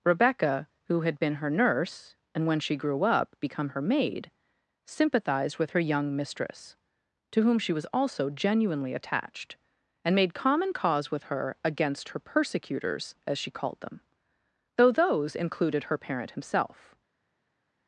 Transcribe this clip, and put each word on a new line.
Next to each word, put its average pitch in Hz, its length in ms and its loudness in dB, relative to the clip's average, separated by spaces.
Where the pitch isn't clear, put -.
Rebecca, 170 640 2
who 170 160 0
had 160 180 -2
been 151 160 0
her 147 140 -4
nurse, 160 640 0
and 160 140 0
when 160 120 2
she 151 160 -2
grew 143 280 -2
up 202 360 2
become 147 300 -4
her 139 120 -4
maid, 214 500 -2
sympathized 143 760 0
with 156 120 0
her 175 80 2
young 147 360 0
mistress, - 600 -6
to 220 120 4
whom 233 160 4
she 190 140 -2
was 151 200 -2
also 247 380 0
genuinely 156 640 0
attached, - 640 -8
and 175 120 2
made 190 180 2
common 330 400 0
cause 151 380 0
with 147 120 -4
her 135 400 -4
against 147 460 -2
her - 100 -8
persecutors, - 960 -2
as 143 100 -2
she - 140 -8
called - 300 -6
them, - 200 -14
though 247 140 8
those 220 440 0
included 160 480 0
her 151 140 -2
parent 127 340 -6
himself. - 640 -4